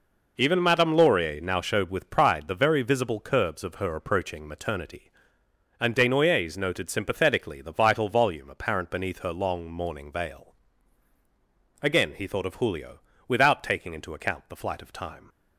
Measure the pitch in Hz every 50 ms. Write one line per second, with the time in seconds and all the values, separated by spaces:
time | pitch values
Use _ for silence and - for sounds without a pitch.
0 | _ _ _ _ _ _ _ - 123 143 180 180 180 175 170 165 170 165 156 165
1 | 165 147 107 90 82 78 73 73 82 92 92 90 - - - 104 95 87 95 87
2 | - _ - - 151 123 90 78 73 - 95 92 135 156 160 143 120 107 139 127
3 | 127 117 113 104 _ - - 127 98 82 76 - - 87 - - 101 90 78 78
4 | _ - 104 92 85 - - 78 76 76 76 _ - - 107 90 82 - - 98
5 | _ _ _ _ _ _ _ _ _ _ _ _ _ _ _ _ 117 117 110 127
6 | 123 123 127 139 151 170 175 120 87 80 78 95 98 92 90 - 90 - - 110
7 | 101 - 123 - 160 151 127 - - 85 73 69 69 80 80 - 110 110 107 -
8 | 110 101 98 117 120 104 82 73 67 71 69 _ - - 107 92 87 - - 90
9 | 95 92 87 - - 90 82 90 98 92 90 87 85 82 82 85 87 85 78 71
10 | 71 73 73 85 87 78 - 65 - - _ _ _ _ _ _ _ _ _ _
11 | _ _ _ _ _ _ _ _ _ _ _ _ _ _ _ _ - 151 147 160
12 | 104 - - - 101 92 - 98 90 92 - - 127 113 90 76 62 62 62 -
13 | _ _ _ _ _ - 127 117 135 147 131 - - - 104 85 - 90 82 78
14 | - 87 78 76 - 98 87 - _ _ - - - 101 78 - - - - -
15 | 92 80 80 - - - _ _ _ _ _